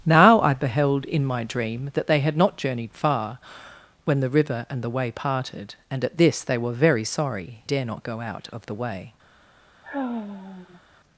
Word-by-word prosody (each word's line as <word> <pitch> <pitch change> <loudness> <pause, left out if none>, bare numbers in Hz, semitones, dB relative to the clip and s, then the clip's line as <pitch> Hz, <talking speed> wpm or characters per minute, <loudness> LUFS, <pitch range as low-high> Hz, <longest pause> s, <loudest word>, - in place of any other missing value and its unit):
Now 190 +8 +10
I 140 - +4
beheld 140 0 0
in 145 -4 -1
my 125 -2 -2
dream 120 +4 -5
that - - -2
they 155 -2 +4
had 155 +2 0
not 190 +5 +3
journeyed 120 -5 -5
far, 125 -6 -1 0.7
when 140 -2 +1
the 130 -2 -1
river 140 -6 +1
and 130 -3 -7
the 120 - -5
way 125 -1 -3
parted, 130 -5 -5 0.2
and 135 -2 -5
at 125 - -3
this 165 -3 +4
they 130 - -1
were 120 +1 -3
very 125 -2 +4
sorry, 125 -2 -5
dare 140 -2 -2
not 110 -3 -8
go 115 -2 -7
out 115 -3 -9
of 120 -3 -14
the 105 - -8
way. 110 -6 -8
130 Hz, 175 wpm, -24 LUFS, 120-145 Hz, 0.7 s, Now